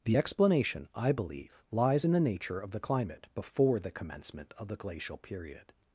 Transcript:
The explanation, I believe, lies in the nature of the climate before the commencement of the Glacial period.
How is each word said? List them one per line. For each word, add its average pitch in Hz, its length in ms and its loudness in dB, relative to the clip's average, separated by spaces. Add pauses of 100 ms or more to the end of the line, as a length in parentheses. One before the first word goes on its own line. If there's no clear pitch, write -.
The 113 140 4
explanation, 147 800 2
I 127 160 2
believe, 76 500 -6 (100)
lies 131 340 4
in 170 80 4
the 170 80 4
nature 95 400 0
of 98 120 -10
the 110 100 -6
climate 123 520 -2
before 131 460 2
the 87 120 -6
commencement - 640 -10
of 107 100 -10
the 104 80 -6
Glacial - 400 -10
period. 82 560 -12 (220)